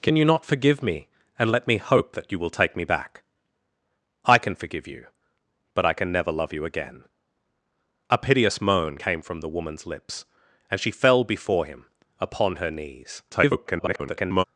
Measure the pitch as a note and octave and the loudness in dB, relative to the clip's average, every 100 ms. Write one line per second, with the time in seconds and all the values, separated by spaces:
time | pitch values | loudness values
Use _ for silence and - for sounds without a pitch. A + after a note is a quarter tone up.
0 | - D#3 D#3 D#3+ - C#3 C#3 C#3+ A2+ D#2 | 2 4 4 2 0 2 4 2 -2 -4
1 | - _ _ - A2+ A#2 - A2 - B2+ | -10 _ _ -2 2 4 4 0 4 2
2 | - - - F#2 E2+ - F2 F#2 E2 E2 | 2 -10 -8 -4 -4 0 0 0 -2 -2
3 | - - _ _ _ _ _ _ _ _ | -2 -18 _ _ _ _ _ _ _ _
4 | _ _ - A#2+ - F2+ - E2 - - | _ _ 4 4 4 -8 -8 -10 -10 -18
5 | - _ _ _ _ _ _ - F2 D#2 | -20 _ _ _ _ _ _ 0 0 0
6 | F#2 F2 E2+ D#2 D#2+ D#2 D#2 - C#2 B1 | -2 0 -2 -4 -6 -6 -6 -8 -10 -16
7 | _ _ _ _ _ _ _ _ _ _ | _ _ _ _ _ _ _ _ _ _
8 | _ A#2+ - C3+ G#2+ - G2 G2 D#2 C#2+ | _ -4 0 2 2 0 0 0 -2 -6
9 | - E2+ - E2 D#2 E2+ D#2+ D#2 F2 D2 | -6 -6 -8 -10 -8 -8 -8 -12 -12 -14
10 | - - - _ _ _ _ G2 A#2 - | -12 -16 -16 _ _ _ _ -4 -4 2
11 | C3 B2+ A#2+ G#2+ - F2+ D2+ C2 _ _ | 4 4 2 -4 -2 -2 -2 -10 _ _
12 | _ _ G2 - G2+ F2 E2+ D#2 D2+ B1+ | _ _ -10 -2 -2 0 -6 -6 -12 -14
13 | - - _ - C#3+ C#3 - E2+ - - | -18 -20 _ 2 2 2 -2 -4 -2 -4
14 | C#2 - F#2 F#2+ F#2 | -6 -4 0 0 0